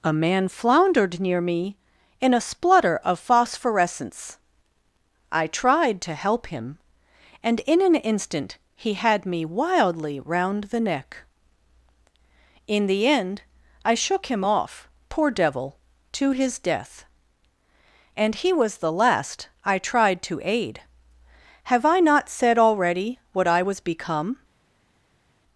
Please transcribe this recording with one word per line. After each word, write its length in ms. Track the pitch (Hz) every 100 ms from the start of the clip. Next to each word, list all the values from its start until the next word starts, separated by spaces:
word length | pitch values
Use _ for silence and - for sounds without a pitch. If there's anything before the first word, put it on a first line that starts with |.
A 100 | 165
man 340 | 156 160 190 190
floundered 720 | - 233 285 381 302 190 175
near 220 | 190 180
me, 360 | 175 170 190 - _ _ _ _
in 140 | 262
a 80 | 247
splutter 560 | - - 349 370 196 156
of 160 | - 175
phosphorescence. 1160 | - 240 240 - 247 208 175 - 117 - - - _ _ _ _ _ _ _ _ _
I 140 | 156
tried 560 | 160 - 254 302 294 190
to 140 | -
help 320 | 151 196 233 -
him, 320 | 143 117 147 _ _ _ _ _ _
and 160 | 233 233
in 200 | - 339
an 140 | 381
instant 640 | 311 220 208 - 160 95 - _
he 200 | _ 226
had 320 | 196 233 208 185
me 180 | 170
wildly 760 | 160 180 330 370 196 170 151 143
round 460 | 135 175 185 202
the 140 | 202 233
neck. 380 | 220 147 - - - _ _ _ _ _ _ _ _ _ _ _ _ _ -
In 200 | 208 202
the 180 | 196
end 380 | 233 285 185 196 _ _ _ _
I 80 | -
shook 320 | 233 - 381
him 180 | - 226
off, 460 | 190 202 - - - _ _
poor 200 | - 302
devil, 480 | 214 160 139 135 _ _ _ _
to 180 | - 277
his 260 | 254 262 -
death. 480 | 175 131 - - - _ _ _ _ _ _ _ _ _ _ -
And 160 | 214
he 160 | 220 359
was 260 | 349 220 -
the 140 | 160
last 580 | 165 240 127 - - - _
I 140 | 196 190
tried 460 | - 240 214 180
to 180 | - 165
aid: 380 | 175 233 147 - _ _ _ _ _ _ _ _
have 200 | - 247
I 140 | 294 370
not 280 | 320 294 -
said 300 | - 240 233
already 640 | 226 208 175 180 208 254 _
what 140 | 190 180
I 140 | 170
was 220 | 185 190
become? 580 | - 160 - 156 170 262 _ _ _ _ _ _ _ _ _ _ _